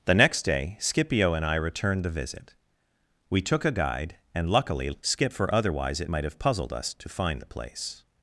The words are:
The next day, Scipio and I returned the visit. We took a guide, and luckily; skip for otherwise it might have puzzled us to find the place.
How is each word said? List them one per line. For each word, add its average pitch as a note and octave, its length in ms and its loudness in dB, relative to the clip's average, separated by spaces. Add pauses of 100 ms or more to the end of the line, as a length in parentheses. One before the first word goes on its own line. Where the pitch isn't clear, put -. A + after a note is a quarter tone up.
The F2+ 100 6
next B2 280 6
day, D#2 360 0
Scipio A2+ 540 2
and D#2+ 120 0
I D#2 100 0
returned F2+ 480 -2
the F2 60 -4
visit. D#2 440 -8 (760)
We F#2+ 120 4
took D3+ 220 0
a D#3+ 80 2
guide, D#2 440 -2 (180)
and E2+ 160 0
luckily; C#2+ 520 0
skip - 300 -2
for - 220 -2
otherwise D#2 480 0
it D#2+ 100 -4
might D#2 160 -2
have D2 140 -6
puzzled F2+ 340 -2
us A#1+ 220 -6
to - 140 -16
find E2 320 -2
the - 40 -14
place. - 600 -10 (180)